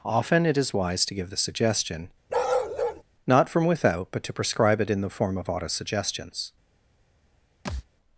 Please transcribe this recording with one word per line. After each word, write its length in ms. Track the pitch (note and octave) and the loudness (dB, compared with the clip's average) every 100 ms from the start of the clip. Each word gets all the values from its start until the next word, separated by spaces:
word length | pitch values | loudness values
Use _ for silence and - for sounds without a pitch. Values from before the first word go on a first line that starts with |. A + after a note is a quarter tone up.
Often 440 | G#2+ A2+ - E3+ E3+ | 2 0 4 4 4
it 100 | C#3+ | 2
is 160 | C3 | 0
wise 320 | G2+ F2+ F2+ | 0 0 0
to 80 | - | -2
give 180 | G2 F2+ | -2 -6
the 80 | G2 | -4
suggestion, 720 | - - A2+ G#2 - D#2+ F2 _ _ A#4+ B4 B4+ A4 - A#4 - _ _ - | -4 2 2 2 -2 -6 -10 _ _ -2 0 0 -2 -4 -4 -4 _ _ 4
not 220 | C3 E3 | 4 6
from 180 | E3+ E3 | 2 0
without 420 | E3 A2 F2 F#2 | 2 2 0 -6
but 140 | - | -8
to 80 | - | -8
prescribe 480 | - - - G#2+ G#2+ | -6 -4 2 4 4
it 100 | G#2 | 0
in 100 | G2 | 0
the 100 | G2 | -2
form 280 | - G2+ F#2+ | -2 -2 -2
of 80 | F2 | -4
autosuggestions. 1040 | E2+ E2+ - - G#2 F#2+ - F2 - - _ _ _ _ _ _ _ _ _ _ _ - - - _ _ | -4 -4 -6 -4 -4 -4 -8 -12 -12 -12 _ _ _ _ _ _ _ _ _ _ _ -8 -8 -8 _ _